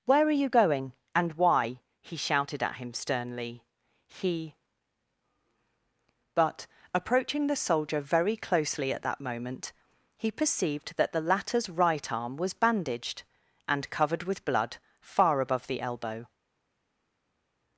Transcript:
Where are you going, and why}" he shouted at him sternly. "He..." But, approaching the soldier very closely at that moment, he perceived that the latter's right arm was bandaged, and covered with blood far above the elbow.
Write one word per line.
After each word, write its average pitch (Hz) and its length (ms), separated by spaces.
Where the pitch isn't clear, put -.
Where 294 200
are 302 140
you 277 100
going, 143 460
and 170 200
why}" 139 460
he - 140
shouted 143 480
at - 140
him 123 140
sternly. 123 720
"He..." 165 480
But, 165 300
approaching 262 540
the 285 100
soldier 156 460
very 170 340
closely 151 560
at - 120
that - 180
moment, 123 520
he 220 140
perceived - 680
that 143 140
the 160 100
latter's 196 480
right 165 420
arm 120 240
was 180 200
bandaged, 175 680
and 143 240
covered 156 320
with 185 200
blood 120 340
far 160 380
above 127 280
the - 140
elbow. 117 460